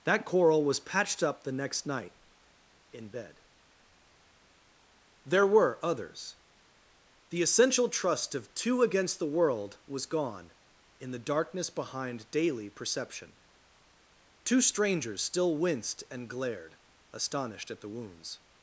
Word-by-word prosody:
That 220 +1 +2
quarrel 160 -4 +5
was 140 -1 +2
patched 200 +7 0
up 145 - -1
the 135 - -6
next 135 0 -3
night, - - -6 0.8
in 110 -2 -15
bed. - - -13 1.8
There 195 +2 +5
were 215 +2 +5
others. - - -5 0.9
The 175 0 -1
essential 245 +7 +6
trust - - 0
of - - -8
two 250 +1 +1
against 190 -4 +2
the 170 - -2
world 145 -10 0
was 135 -1 -5
gone: 115 - -5 0.5
in 130 - -11
the 125 - -8
darkness 155 +7 -2
behind 125 -4 -8
daily 150 -10 -1
perception - - -6 1.1
two 250 +1 +5
strangers 185 - +2
still 175 -4 +1
winced 160 - -1
and 125 -2 -10
glared, 120 -9 -7 0.4
astonished - - -4
at - - -11
the - - -13
wounds. 100 -7 -11
150 Hz, 125 wpm, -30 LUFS, 120-185 Hz, 1.8 s, essential